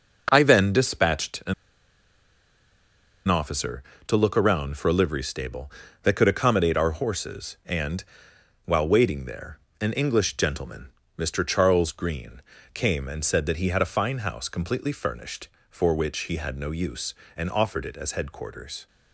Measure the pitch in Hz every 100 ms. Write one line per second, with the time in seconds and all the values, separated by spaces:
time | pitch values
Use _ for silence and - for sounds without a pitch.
0 | _ _ - 139 143 110 98 98 127 -
1 | 85 78 - - - 92 _ _ _ _
2 | _ _ _ _ _ _ _ _ _ _
3 | _ _ 95 85 76 73 62 62 - -
4 | - 107 104 117 101 85 71 71 85 87
5 | 87 73 65 - 65 62 71 - - _
6 | - 90 101 101 127 107 85 78 80 80
7 | 123 98 - - - - - 85 73 90
8 | - - - _ _ _ - 82 78 107
9 | 110 71 64 - - - _ _ 107 -
10 | 143 117 95 - 82 73 62 - 67 _
11 | _ - 80 - 85 - 92 90 85 -
12 | 87 71 57 60 _ - - - 117 76
13 | 67 76 78 87 76 80 92 90 82 -
14 | 107 135 104 - - - 87 - 143 143
15 | 71 58 - - - _ _ - 87 78
16 | 78 - - 80 71 65 73 80 87 60
17 | - - - - 85 104 110 - 69 78
18 | 71 - 73 - 55 - - - - _
19 | _